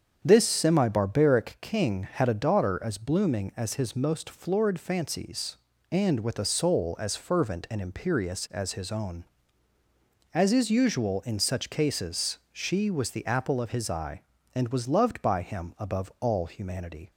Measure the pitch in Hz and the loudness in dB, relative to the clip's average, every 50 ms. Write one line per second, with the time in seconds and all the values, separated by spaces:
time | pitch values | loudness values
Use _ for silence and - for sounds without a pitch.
0 | _ _ _ _ - 143 202 233 214 - - - - 160 170 156 123 113 104 107 | _ _ _ _ 6 8 8 8 8 4 0 2 4 4 6 6 4 4 4 2
1 | 101 98 101 147 151 147 131 117 - - - _ - - - 220 185 120 98 92 | 0 2 4 4 6 6 6 4 2 -2 -16 _ -8 -4 0 0 0 0 0 -2
2 | 98 - - - 131 123 110 104 - 156 196 208 143 101 92 - - 117 104 98 | -4 -8 -2 0 2 2 2 0 2 2 2 4 2 2 0 -2 -4 -6 -8 -6
3 | 110 135 151 190 214 175 127 104 98 95 _ - 117 110 - - 131 110 - 127 | -4 -2 0 2 2 2 2 0 -2 -4 _ -6 -6 -4 -2 -4 -4 -4 -2 -2
4 | 131 151 160 - - - - - - 175 185 208 220 208 185 160 - - 180 185 | 0 0 -2 -4 -6 -16 -16 -10 -4 -2 0 2 2 0 0 -2 -4 -4 -2 -2
5 | 147 - - - 92 - - - - - - _ _ _ _ _ _ _ 156 185 | -2 -4 -6 -8 -8 -8 -8 -8 -8 -8 -10 _ _ _ _ _ _ _ 0 2
6 | 208 190 151 113 104 117 107 - 104 - - - - 175 175 120 85 85 85 - | 2 2 2 2 0 -2 -2 -2 -2 -2 0 2 2 2 2 2 2 -2 -4 -4
7 | 110 104 - - - - 180 175 135 107 90 85 - - 113 104 95 92 - - | -4 -6 -6 -6 -4 0 0 0 2 0 -2 -8 -6 -6 -6 -6 -6 -6 -8 -6
8 | - 185 170 123 92 85 95 - - - - 98 98 - - 101 92 - 110 110 | -2 0 0 0 0 -2 -4 -6 -8 -8 -6 -6 -4 -4 -6 -8 -6 -6 -6 -6
9 | 107 92 87 85 87 _ _ _ _ _ _ _ _ _ _ _ _ _ _ _ | -6 -6 -8 -10 -12 _ _ _ _ _ _ _ _ _ _ _ _ _ _ _
10 | _ _ _ _ _ _ - - 196 196 226 262 247 214 214 240 262 226 - 135 | _ _ _ _ _ _ 0 2 4 4 4 2 4 4 4 4 4 4 2 2
11 | 113 101 95 95 - 123 110 98 - - 131 120 - - - - 151 143 - - | 0 0 0 -2 -2 -4 -2 0 0 0 0 -2 -4 -4 -2 0 0 0 0 -2
12 | 98 82 85 - - - - - _ _ _ - - - 175 196 214 208 185 147 | -6 -6 -4 -4 -4 -4 -6 -8 _ _ _ -8 -4 -2 0 0 0 0 0 0
13 | 113 - - 110 - - 120 131 - - 143 123 120 107 - 123 110 - 90 82 | -2 -2 -4 -4 -2 0 0 0 0 0 -2 -2 -2 -2 -4 -4 -2 -2 -4 -4
14 | 80 71 - - _ _ _ _ _ _ _ 127 127 117 131 127 117 123 147 196 | -4 -6 -8 -12 _ _ _ _ _ _ _ -4 -2 0 -2 -4 -2 0 2 2
15 | 240 233 - - - 117 98 90 92 - 110 90 87 87 - - 110 95 98 95 | 2 2 -2 -2 0 0 0 0 -2 -6 -6 -8 -8 -8 -8 -10 -6 -4 -4 -4
16 | 95 - - _ 123 120 110 92 85 80 - - 101 92 90 92 90 85 78 78 | -4 -6 -10 _ -2 0 0 0 -2 -4 -8 -10 -8 -8 -6 -8 -8 -10 -12 -14
17 | 82 - _ | -16 -16 _